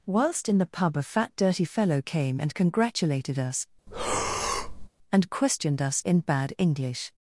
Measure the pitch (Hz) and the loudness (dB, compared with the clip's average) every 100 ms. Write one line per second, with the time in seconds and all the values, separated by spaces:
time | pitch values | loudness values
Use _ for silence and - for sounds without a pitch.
0 | - 196 294 - - 196 180 - 175 151 | 0 2 2 0 2 2 2 0 0 0
1 | 139 220 240 - 190 185 170 - 202 143 | -2 -2 -2 0 2 2 0 2 2 2
2 | - 160 135 131 147 - 180 220 233 - | 0 -2 0 0 -2 2 2 4 0 0
3 | 160 135 135 131 127 127 - _ - - | 0 0 -2 -2 -2 -4 -8 _ -16 -6
4 | - - - - - - - - - _ | -2 -2 -2 -4 -4 -4 -6 -10 -12 _
5 | _ 196 180 - 269 - 156 143 139 - | _ 2 2 0 -2 0 -2 0 -2 -2
6 | - 175 165 139 135 - 180 139 127 123 | 2 2 2 -2 -2 0 0 0 -4 -6
7 | - _ _ | -12 _ _